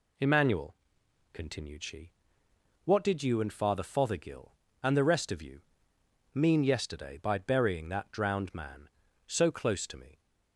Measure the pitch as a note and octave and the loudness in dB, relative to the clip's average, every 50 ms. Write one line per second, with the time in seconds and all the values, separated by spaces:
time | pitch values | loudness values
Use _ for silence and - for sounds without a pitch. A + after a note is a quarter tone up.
0 | _ _ _ _ C#3 C#3 D3+ D3+ D3 C3 G#2 D#2+ C#2+ - - _ _ _ _ _ | _ _ _ _ 2 4 6 6 6 4 2 0 -2 -8 -16 _ _ _ _ _
1 | _ _ _ _ _ _ - - E2 D#2 - D#2+ D2+ D2 D2 D2+ - - - D#2 | _ _ _ _ _ _ -12 -10 -10 -8 -8 -10 -10 -12 -12 -12 -12 -12 -12 -14
2 | D#2+ E2 _ _ _ _ _ _ _ _ _ _ _ _ _ _ _ D#3+ F#3+ G3+ | -16 -18 _ _ _ _ _ _ _ _ _ _ _ _ _ _ _ 2 2 4
3 | - G#3 F#3+ D3 C#3 B2+ A#2+ A2 G#2+ G#2 - - G#2+ G#2 G2+ F#2 F#2 - - C#3+ | 4 0 0 2 0 0 0 2 0 -2 -2 -2 0 0 0 0 -4 -4 0 0
4 | C#3 A2+ G2+ D#2+ - D2 C2+ B1+ - - _ _ _ _ _ _ - C3 C#3 C#3+ | 0 0 0 -6 -6 -12 -14 -14 -18 -20 _ _ _ _ _ _ -2 2 2 4
5 | C#3 D3+ E3+ - - - G2 D#2 D#2 C2+ C2+ - _ _ _ _ _ _ _ _ | 4 4 2 2 0 -6 -8 -8 -8 -14 -16 -18 _ _ _ _ _ _ _ _
6 | _ _ _ _ _ _ _ C3 D3+ E3 D#3+ D#3 C#3 C3+ C3 A#2+ - - - D2+ | _ _ _ _ _ _ _ 2 4 4 4 4 4 4 2 2 -2 -8 -8 -10
7 | D2 C#2 C#2 F2 - G#2 G#2 G2 F#2 - C3 C3 B2 G#2 F2+ D#2+ D#2+ E2 F#2 G2+ | -10 -12 -12 -6 -2 -2 -2 0 0 0 2 2 2 2 0 -2 -4 -4 -6 -6
8 | - _ - - G#2+ G2+ G2 G2 G2 F2+ - F2 D2+ C#2 C2+ C#2 C#2+ - _ _ | -6 _ -4 -2 0 0 0 0 -4 -4 -8 -10 -12 -12 -14 -18 -20 -20 _ _
9 | _ _ _ _ _ - - - E3+ E3 D3+ - - B2 G2+ - - - - - | _ _ _ _ _ -8 0 2 2 2 2 0 0 0 0 0 -4 -10 -12 -16
10 | B1 C2+ - _ _ _ _ _ _ _ _ | -18 -20 -20 _ _ _ _ _ _ _ _